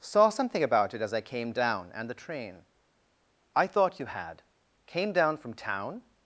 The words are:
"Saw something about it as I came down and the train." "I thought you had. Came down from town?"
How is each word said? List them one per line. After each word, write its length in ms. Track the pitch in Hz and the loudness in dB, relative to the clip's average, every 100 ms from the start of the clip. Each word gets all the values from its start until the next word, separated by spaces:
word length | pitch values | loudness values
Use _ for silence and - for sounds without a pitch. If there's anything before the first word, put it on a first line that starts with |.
"Saw 260 | - 208 214 | 2 6 6
something 340 | 208 254 185 | 4 -2 2
about 300 | 135 117 101 | 4 4 2
it 80 | 113 | -2
as 120 | 107 | -2
I 80 | 110 | -4
came 320 | - 120 117 | -4 -6 -4
down 380 | 113 120 104 90 | 0 0 0 -6
and 160 | - 117 | -10 -10
the 60 | |
train." 500 | 123 - 151 107 92 _ _ _ _ _ _ _ _ _ | -10 -10 -10 -10 -14 _ _ _ _ _ _ _ _ _
"I 120 | 139 185 | 0 2
thought 320 | 208 190 - | 4 2 0
you 80 | 117 | -10
had. 340 | 107 82 82 _ _ _ _ _ | -8 -10 -12 _ _ _ _ _
Came 260 | 165 208 | -4 0
down 240 | 180 156 156 | 4 2 2
from 160 | 120 | -8
town?" 480 | 110 110 98 107 214 _ _ | -10 -6 -6 -6 -10 _ _